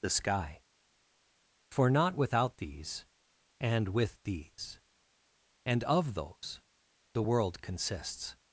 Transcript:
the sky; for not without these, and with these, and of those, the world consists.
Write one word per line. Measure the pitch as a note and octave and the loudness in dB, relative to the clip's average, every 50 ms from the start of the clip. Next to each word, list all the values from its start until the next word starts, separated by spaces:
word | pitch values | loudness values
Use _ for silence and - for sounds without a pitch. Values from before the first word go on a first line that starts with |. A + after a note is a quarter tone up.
the | - F#2 | 0 0
sky; | - - - G2+ G2 G2 E2 D2+ D2+ - _ _ _ _ _ _ _ _ _ _ _ _ _ _ _ _ _ _ _ _ _ _ | -2 0 0 0 0 0 -2 -6 -10 -16 _ _ _ _ _ _ _ _ _ _ _ _ _ _ _ _ _ _ _ _ _ _
for | - - C3 B2 | 2 4 6 6
not | C3+ D3 E3 F#3 F#3 | 6 6 4 2 2
without | C#3+ C#3 - - A#2 B2+ B2 - | 0 0 2 4 2 2 2 -2
these, | - F#2 D2+ C#2+ D#2 D#2 - - - - _ _ _ _ _ _ _ _ _ _ _ | -8 -10 -10 -8 -12 -10 -10 -12 -12 -14 _ _ _ _ _ _ _ _ _ _ _
and | B2 A#2 A#2 A2+ G#2+ F#2+ | -2 0 2 2 0 2
with | F#2+ A#2 A#2 - - _ _ | 2 2 2 0 -2 _ _
these, | G#2 F#2+ D#2+ D2+ - _ - - - - - _ _ _ _ _ _ _ _ _ _ _ _ _ _ _ _ _ | -6 -6 -6 -6 -12 _ -14 -14 -14 -14 -20 _ _ _ _ _ _ _ _ _ _ _ _ _ _ _ _ _
and | B2+ A#2+ A#2+ A#2 | 0 0 0 2
of | - D3 F3+ E3+ C#3 G2+ | 2 2 2 2 0 -4
those, | E2+ D2+ D#2 - _ - - - - _ _ _ _ _ _ _ _ _ _ _ | -6 -6 -8 -12 _ -14 -14 -14 -16 _ _ _ _ _ _ _ _ _ _ _
the | A#2 | 0
world | G#2+ G#2+ A#2+ A#2+ G#2+ F#2 F2+ - | 2 4 4 2 2 0 -2 -6
consists. | - - F#2 E2+ - - G2+ - - - - - - - - _ _ _ | -8 -8 -6 -4 -4 -4 -6 -6 -8 -10 -10 -10 -12 -14 -14 _ _ _